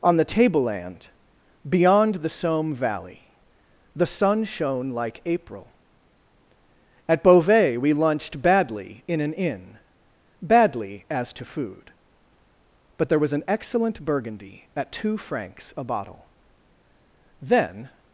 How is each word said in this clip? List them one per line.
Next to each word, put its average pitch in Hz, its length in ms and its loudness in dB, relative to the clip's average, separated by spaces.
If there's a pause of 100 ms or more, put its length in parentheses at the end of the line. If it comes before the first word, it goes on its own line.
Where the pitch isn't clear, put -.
On 175 140 4
the 160 80 4
tableland 120 840 0 (580)
beyond 190 480 4
the 160 140 -4
Somme 156 440 -2
valley 107 600 -6 (640)
the 165 120 0
sun 208 380 0
shone 135 440 -4
like 120 380 -6
April. 170 460 -8 (1300)
At 165 160 2
Beauvais 180 540 6
we 143 160 2
lunched 151 480 -2
badly 117 680 0
in 160 140 -2
an 151 120 -4
inn, 107 440 -6 (640)
badly 127 680 2
as 127 260 -6
to 123 120 -14
food, - 460 -10 (1040)
but 156 120 -2
there 160 100 4
was 147 120 2
an 143 160 -2
excellent 226 560 -4
Burgundy 107 720 -8
at 139 160 -6
two 214 260 -4
francs 107 580 -12
a 139 80 -10
bottle. 101 440 -10 (1120)
Then 131 480 0 (240)